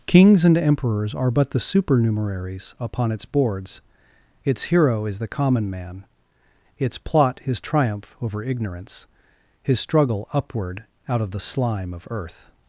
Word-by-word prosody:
Kings 190 0 +9
and 170 -2 +7
emperors 125 -10 0
are 130 0 0
but 140 +3 +2
the 130 - 0
supernumeraries 105 - 0
upon 120 -1 -3
its 110 -2 -6
boards; 105 -10 -2 0.6
its 135 -6 +1
hero 140 -11 +3
is 100 -2 -5
the 115 - -5
common 125 -5 0
man, 95 +1 -11 0.7
its 130 -3 -2
plot 145 -6 +2
his 130 -5 -2
triumph 115 -9 -1
over 105 -3 -5
ignorance, 110 -8 -7 0.6
his 130 -4 +1
struggle 120 -8 +1
upward 110 -7 -4 0.2
out 120 -3 0
of 100 -4 -5
the 105 - -6
slime 105 -6 -2
of 85 - -14
earth. 95 -8 -10
115 Hz, 145 wpm, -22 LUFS, 100-135 Hz, 0.7 s, Kings